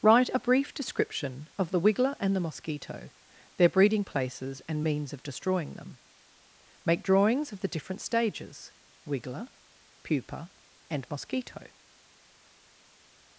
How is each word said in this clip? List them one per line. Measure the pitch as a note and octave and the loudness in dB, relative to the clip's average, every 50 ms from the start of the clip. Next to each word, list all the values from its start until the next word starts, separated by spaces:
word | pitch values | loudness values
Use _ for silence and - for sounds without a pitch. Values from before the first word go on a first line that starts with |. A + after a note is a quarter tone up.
| - | 8
Write | G#3+ A3+ A#3+ B3+ - - | 8 6 6 6 2 0
a | B3+ | -2
brief | - B3 B3+ C4 C#4 - - | 2 4 2 2 2 -2 -6
description | - C4+ - - - D#3 - - - - C3+ B2+ C3 D3+ - - - | -8 -8 -4 -2 -2 -2 -2 -2 -6 -6 -6 -6 -8 -14 -12 -4 -4
of | F#3 D#3+ | -2 0
the | F#3+ F3 | 0 2
wiggler | E3 G#3+ G3+ - B3 C4+ C#4 - | 4 4 4 4 0 0 0 -2
and | G3+ F#3+ G3 | 0 0 0
the | F#3+ | 0
mosquito, | F3 D#3+ - - - - D3+ C#3+ - - - - - C3+ - - - - - - - - - | 0 -4 -6 -8 -6 -6 -6 -6 -6 -10 -10 -12 -12 -14 -18 -20 -20 -20 -20 -20 -20 -20 4
their | - F3+ E3+ | 4 4 6
breeding | - F#3 F#3+ G#3 G#3+ G#3 G3 | 8 6 6 6 6 2 -2
places | - - C#3+ C3 B2+ - - C3+ C3+ C3+ C3 - | -2 -2 -2 -2 -2 -4 -6 -8 -8 -8 -8 -6
and | - D#3 D3+ | -4 -2 0
means | D3+ D#3 D3 D3+ D3 C3 | 0 0 0 -2 -4 -6
of | C#3+ B2+ | -8 -10
destroying | - D3 - - - F#3 F#3 F3+ D#3 C#3 C3+ | -10 -10 -10 -4 -2 -2 0 0 -2 -6 -10
them. | - - - C3 - - - - - - - - - - - - - - - - - - | -12 -14 -14 -16 -18 -20 -20 -20 -20 -20 -20 -20 -20 -20 -20 -20 -20 -20 -20 -20 -4 0
Make | E3 E3+ F3+ | 0 0 2
drawings | - - F#3+ G3 G3 G#3+ A#3+ C#4 D4+ - | 2 4 4 6 6 4 2 0 -2 -4
of | G#3+ F#3 | -6 -6
the | - | -6
different | - - D#3 - - E3+ - | -4 -4 -6 -6 -6 -8 -8
stages, | - - - A#3 A#3 G#3+ D#3+ - B2 F#2 D3 - - - - - - - - - - | -6 -2 0 0 0 0 -2 -6 -12 -12 -12 -16 -18 -18 -20 -20 -20 -20 -20 -18 -6
wiggler, | D3 C#3+ B2+ - C3+ B2 D#3 A#3 - - - - _ _ - - - _ - | -4 -4 -4 -4 -6 -8 -8 -10 -12 -14 -20 -20 _ _ -20 -20 -20 _ -20
pupa | _ - D#3+ C3+ - - C3+ C3 E3 - - - - - _ - - _ | _ -2 -2 -2 -2 -6 -10 -10 -10 -14 -16 -20 -20 -20 _ -20 -8 _
and | D#3+ C#3 B2+ - | -6 -6 -4 -6
mosquito. | D3 C#3 - - - C4 B3 - - - - - _ _ - - - - - _ _ - - - - - _ - - _ - - - - - - - _ - - _ - - _ - | -8 -8 -6 -4 -4 -6 -6 -6 -14 -16 -16 -18 _ _ -20 -20 -20 -20 -20 _ _ -20 -20 -20 -20 -20 _ -20 -20 _ -20 -20 -20 -20 -20 -20 -20 _ -20 -20 _ -20 -20 _ -20